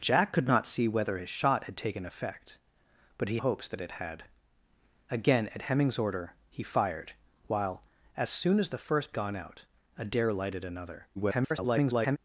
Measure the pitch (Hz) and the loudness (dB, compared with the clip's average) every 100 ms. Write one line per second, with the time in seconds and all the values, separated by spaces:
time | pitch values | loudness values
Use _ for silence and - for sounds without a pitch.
0 | - 131 202 - 127 120 - - 117 110 | 4 4 4 2 4 4 4 2 2 2
1 | 107 95 87 - 143 127 - - 110 101 | 0 -2 -6 0 2 2 -2 -6 -4 -4
2 | 90 - 110 - - - _ _ _ _ | -8 -6 -8 -8 -18 -20 _ _ _ _
3 | _ - 104 113 131 98 - 92 90 - | _ -4 -2 0 0 -2 -4 -8 -8 -8
4 | 87 80 - _ _ _ _ _ _ _ | -8 -8 -16 _ _ _ _ _ _ _
5 | _ 120 123 127 107 - - 131 143 117 | _ 0 4 4 2 -6 0 2 2 2
6 | 107 92 87 - _ - 113 127 101 80 | -2 -2 -8 -14 _ -10 -2 2 2 -2
7 | - - _ _ - 107 98 90 _ _ | -10 -18 _ _ -4 -2 -2 -4 _ _
8 | _ - 120 - 175 208 180 123 - 151 | _ -4 -2 2 2 2 2 -6 -2 -2
9 | - 123 101 101 80 - - _ _ - | 0 -4 -4 -4 -8 -16 -20 _ _ -10
10 | 107 120 113 98 98 92 90 87 87 80 | -2 2 2 2 -2 -4 -6 -8 -10 -14
11 | - 98 101 123 127 151 123 120 139 120 | -12 -2 0 2 0 0 2 4 4 4
12 | 113 143 | 2 2